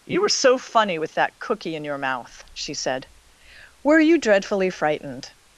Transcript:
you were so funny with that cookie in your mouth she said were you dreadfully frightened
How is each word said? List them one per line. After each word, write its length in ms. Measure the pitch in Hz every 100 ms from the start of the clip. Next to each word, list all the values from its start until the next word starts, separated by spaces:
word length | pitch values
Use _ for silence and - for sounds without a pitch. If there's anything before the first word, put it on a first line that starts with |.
you 160 | - 349
were 100 | 403
so 280 | - 262 254
funny 400 | - 233 214
with 200 | 165 156
that 260 | - 147 _
cookie 340 | - 160 165
in 80 | 156
your 160 | 147 139
mouth 460 | 135 127 117 - -
she 200 | - -
said 360 | 143 151 131 - _ _ _ - - - _
were 160 | 277 320
you 180 | 311 339
dreadfully 540 | 226 202 196 202 185
frightened 640 | - 151 151 143 123 - _ _